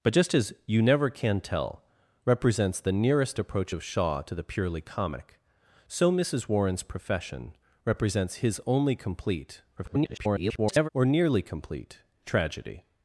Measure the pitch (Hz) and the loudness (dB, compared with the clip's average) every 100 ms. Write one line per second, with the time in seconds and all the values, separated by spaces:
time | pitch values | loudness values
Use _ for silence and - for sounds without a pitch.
0 | 117 139 180 151 101 - - 110 113 143 | 4 4 4 2 0 -6 0 4 6 4
1 | 143 - 117 98 - 82 58 - _ _ | 2 0 0 0 -2 -4 -4 -8 _ _
2 | _ _ - 123 127 110 98 - 95 98 | _ _ 0 4 4 4 0 0 0 2
3 | 120 143 131 - 104 101 92 85 - - | 2 2 0 -4 -4 -4 -4 -6 -6 -2
4 | 87 69 - 85 - - 92 80 - - | 0 -2 -6 -8 -6 -4 -2 -4 -6 -6
5 | 90 64 - _ _ _ _ _ _ - | -4 -6 -12 _ _ _ _ _ _ 0
6 | 175 180 175 135 - 104 98 92 - 117 | 2 2 0 -4 0 2 2 0 -6 -12
7 | - 92 - 65 62 - _ _ - 107 | -4 -4 -4 -12 -12 -16 _ _ -4 0
8 | 107 101 92 - 120 98 - 131 143 123 | 0 0 -2 0 -2 -2 -2 0 0 -2
9 | - 87 - 85 65 - _ - - 139 | -4 -4 -4 -4 -6 -20 _ -14 -4 -2
10 | - - 104 101 95 - 107 - 156 135 | -2 -2 -2 0 -2 0 2 2 0 2
11 | 127 156 170 113 - 80 - 73 - - | 4 4 4 2 0 -10 -8 -10 -10 -20
12 | _ _ - 104 80 - - 90 _ _ | _ _ -2 0 0 -6 -12 -16 _ _